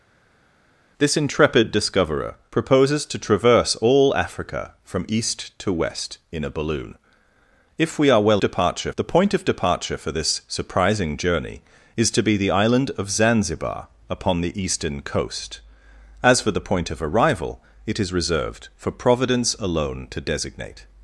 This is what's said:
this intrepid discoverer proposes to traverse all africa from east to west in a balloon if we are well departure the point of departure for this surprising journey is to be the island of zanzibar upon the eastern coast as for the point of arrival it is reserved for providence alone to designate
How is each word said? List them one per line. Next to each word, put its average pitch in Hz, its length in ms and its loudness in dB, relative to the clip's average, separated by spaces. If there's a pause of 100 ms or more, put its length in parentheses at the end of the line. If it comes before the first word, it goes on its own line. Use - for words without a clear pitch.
(960)
this 147 200 2
intrepid 131 540 4
discoverer 76 640 0 (160)
proposes 135 560 2
to 120 100 -8
traverse 107 580 4
all 135 400 4
africa - 680 -6
from - 280 -6
east - 500 -4
to 98 140 -2
west - 460 -4 (120)
in 76 140 -6
a 69 40 -6
balloon 71 460 -6 (840)
if 160 220 -2
we 147 100 6
are 110 120 6
well 104 200 4
departure - 540 -2
the 104 80 -4
point 196 280 2
of - 140 -2
departure 87 500 -2
for - 160 -8
this 78 360 -4
surprising 92 680 -2
journey 71 460 -4 (340)
is 113 140 0
to 120 120 0
be 107 140 2
the 95 140 0
island 117 480 2
of 98 120 -6
zanzibar 90 760 0 (220)
upon 92 320 -2
the 87 200 -4
eastern 76 400 -4
coast - 600 -6 (600)
as 123 200 4
for 107 100 0
the 87 80 -2
point 90 300 -2
of 82 120 -8
arrival 82 600 0 (240)
it 107 120 -4
is 92 140 -2
reserved 80 640 -2
for - 160 -6
providence 123 680 0
alone 71 500 -4
to - 100 -8
designate 69 640 -8 (200)